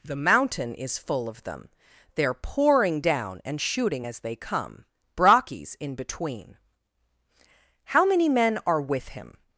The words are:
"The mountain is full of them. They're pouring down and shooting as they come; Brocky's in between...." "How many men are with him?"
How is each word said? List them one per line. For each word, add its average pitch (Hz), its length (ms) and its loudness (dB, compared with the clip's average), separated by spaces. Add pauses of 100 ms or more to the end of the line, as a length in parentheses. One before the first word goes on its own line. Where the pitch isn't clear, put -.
"The 143 120 -8
mountain 165 580 2
is - 240 -8
full 127 320 -4
of 110 140 -14
them. 65 260 -10 (460)
They're 135 180 0
pouring 247 680 2
down 117 440 -2
and 147 160 -6
shooting 156 460 -4
as 120 160 -10
they 117 140 -6
come; 92 500 -8 (300)
Brocky's 180 640 4
in 139 160 -8
between...." 127 640 -8 (1300)
"How 339 200 4
many 349 240 4
men 226 360 2
are 160 160 2
with 135 280 -4
him?" - 300 -16 (180)